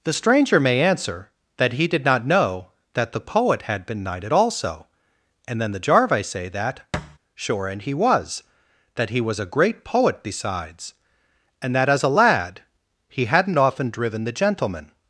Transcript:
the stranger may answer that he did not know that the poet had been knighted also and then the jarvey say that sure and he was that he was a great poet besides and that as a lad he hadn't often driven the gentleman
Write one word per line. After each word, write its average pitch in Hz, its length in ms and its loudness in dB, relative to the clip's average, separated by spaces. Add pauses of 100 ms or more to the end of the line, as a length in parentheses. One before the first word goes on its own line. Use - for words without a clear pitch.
the 160 100 -2
stranger 247 460 4
may 127 220 4
answer 165 500 -2 (260)
that 123 160 2
he 151 140 0
did 156 160 -2
not 127 220 2
know 113 460 0 (220)
that 117 180 -2
the 110 100 -6
poet 208 420 0
had 101 220 -6
been 107 180 -8
knighted 92 280 -6
also 165 560 0 (600)
and 117 140 -4
then 110 100 -2
the 101 80 -6
jarvey 156 440 2
say 92 260 -8
that 104 320 -6 (520)
sure 98 340 -4
and 98 140 -8
he 139 120 -6
was 165 480 0 (540)
that 113 140 -2
he 123 100 0
was 110 200 -2
a 101 60 -4
great 170 380 0
poet 240 380 0
besides 87 720 -8 (680)
and 127 120 -4
that 131 140 4
as 143 140 4
a 143 60 2
lad 135 540 2 (460)
he 127 180 -2
hadn't 170 320 2
often 135 320 2
driven 113 340 -4
the 117 80 -4
gentleman 107 600 -2 (180)